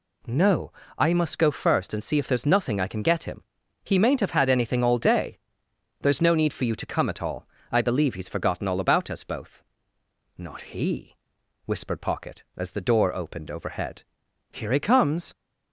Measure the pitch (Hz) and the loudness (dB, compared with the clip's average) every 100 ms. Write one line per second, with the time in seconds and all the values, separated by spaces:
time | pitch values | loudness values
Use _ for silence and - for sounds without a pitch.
0 | _ _ - 127 202 139 76 - - - | _ _ -4 2 4 2 -2 -14 -20 -2
1 | 151 175 170 - 156 - 175 123 - 107 | 2 2 0 2 2 2 2 2 0 -6
2 | - 151 - 123 143 196 160 101 95 110 | 0 -2 0 0 2 2 2 -2 -2 0
3 | 107 170 - - _ _ _ _ - 190 | 0 0 -4 -10 _ _ _ _ 0 4
4 | 220 277 190 165 131 127 117 123 120 123 | 4 4 2 2 2 2 2 0 2 4
5 | 196 226 65 - _ _ _ _ _ _ | 2 2 -2 -10 _ _ _ _ _ _
6 | 143 135 170 160 151 - 120 110 - - | 0 2 2 4 0 0 -2 -2 -4 -2
7 | 127 87 85 67 _ _ _ 120 117 127 | -2 -2 -4 -6 _ _ _ 0 2 2
8 | 147 95 - 98 98 90 98 92 95 165 | 0 -2 -6 0 0 0 -2 0 2 0
9 | - 85 - 76 69 - _ _ _ _ | 0 -10 -6 -8 -8 -20 _ _ _ _
10 | _ _ _ - 85 - - 92 160 175 | _ _ _ -12 -12 -12 -12 -4 -2 -2
11 | - _ _ _ _ _ - 101 - 87 | -8 _ _ _ _ _ -4 -4 -2 -4
12 | - 82 - - _ - 92 104 90 113 | -2 -4 -6 -16 _ -8 -6 -4 2 4
13 | 95 92 82 85 76 82 - - 76 - | 2 0 -6 -8 -8 -8 -8 -6 -6 -8
14 | _ _ _ _ _ - 107 135 - 254 | _ _ _ _ _ -10 -2 -2 2 2
15 | 151 165 - - _ _ _ | 4 -2 -6 -12 _ _ _